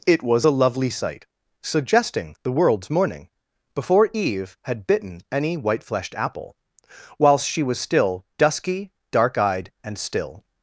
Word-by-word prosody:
It 175 -2 +5
was 120 +4 +3
a 150 -3 +5
lovely 130 0 +2
sight, - - -6 0.3
suggesting 155 - 0
the 125 - -1
world's 120 - +2
morning, 160 - -1 0.4
before 200 +4 +4
Eve 95 - -3
had 115 -6 -6
bitten 90 -3 -1
any 150 +5 -1
white 110 -7 -2
fleshed - - -6
apple, - - -6 0.6
whilst 145 -1 +6
she 160 - -1
was 125 -4 -2
still 90 +1 +1
dusky, 185 +6 +1 0.2
dark 120 +3 +2
eyed, 95 -2 0
and 105 -1 -8
still. 95 - -5
130 Hz, 145 wpm, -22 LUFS, 100-160 Hz, 0.6 s, whilst